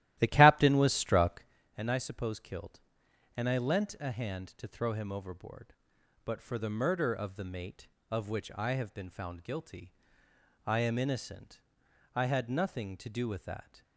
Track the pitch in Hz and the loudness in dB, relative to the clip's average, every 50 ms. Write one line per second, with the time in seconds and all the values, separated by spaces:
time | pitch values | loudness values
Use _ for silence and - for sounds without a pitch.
0 | _ _ _ - 117 - - 147 147 151 - - 147 139 139 139 139 135 - - | _ _ _ 0 0 2 8 10 10 10 10 8 4 4 6 6 4 4 2 0
1 | - - 107 90 85 87 - - - _ _ _ _ _ _ - 107 117 123 131 | 0 4 6 6 6 6 2 -8 -20 _ _ _ _ _ _ -8 -4 -2 -2 -4
2 | - - 117 - 123 113 107 - - - 98 90 90 - - - _ _ _ _ | -4 -8 -8 -6 -4 -4 -6 -6 -10 -10 -10 -10 -10 -12 -18 -20 _ _ _ _
3 | _ _ _ _ _ _ _ - 120 123 127 127 120 131 160 202 208 202 - - | _ _ _ _ _ _ _ -4 -2 0 0 0 0 0 0 0 0 -4 -6 -8
4 | 147 135 107 110 123 104 95 92 95 - - - - 107 - - 120 117 110 107 | -8 -6 -6 -4 -4 -4 -4 -6 -8 -10 -12 -14 -14 -14 -6 -4 -2 -2 -2 -2
5 | 107 98 98 101 95 95 87 87 - - - - - - - _ _ _ _ _ | -4 -4 -6 -6 -6 -8 -12 -12 -12 -16 -16 -16 -18 -20 -20 _ _ _ _ _
6 | _ _ _ _ _ - 113 - - - 127 110 107 107 107 107 123 160 185 175 | _ _ _ _ _ -6 -6 -6 -6 -6 -6 -4 -2 -2 -2 0 0 0 0 0
7 | 160 123 110 - 104 95 95 - 95 92 92 90 87 104 - - - - _ _ | 0 -2 -2 -2 -6 -8 -6 -8 -8 -8 -6 -8 -8 -10 -12 -16 -20 -20 _ _
8 | _ _ 113 113 104 101 110 104 - - - 98 107 120 131 135 120 101 _ 104 | _ _ -6 -6 -4 -4 -6 -6 -6 -8 -8 -4 -4 -2 -2 -4 -4 -6 _ -10
9 | 92 90 - - 95 87 87 85 - - 131 160 156 - - 90 92 92 _ _ | -12 -10 -10 -8 -8 -8 -8 -10 -8 -8 -8 -8 -8 -10 -14 -16 -16 -16 _ _
10 | _ _ _ _ _ _ _ _ _ _ _ _ _ 107 110 113 117 117 113 120 | _ _ _ _ _ _ _ _ _ _ _ _ _ 0 0 2 2 0 0 0
11 | 127 143 135 117 - - - 95 101 - - - _ _ _ _ _ _ _ _ | 0 0 -2 -4 -4 -10 -14 -14 -16 -20 -20 -20 _ _ _ _ _ _ _ _
12 | _ _ _ 127 127 123 139 131 123 117 127 156 190 185 - 131 107 98 95 - | _ _ _ -2 0 2 0 0 0 -2 -2 -2 -2 -2 -4 -8 -8 -8 -10 -10
13 | - 113 104 120 123 113 101 90 - - - - - - - - _ _ _ | -12 -8 -4 -4 -2 -2 -4 -6 -6 -8 -10 -10 -10 -18 -20 -20 _ _ _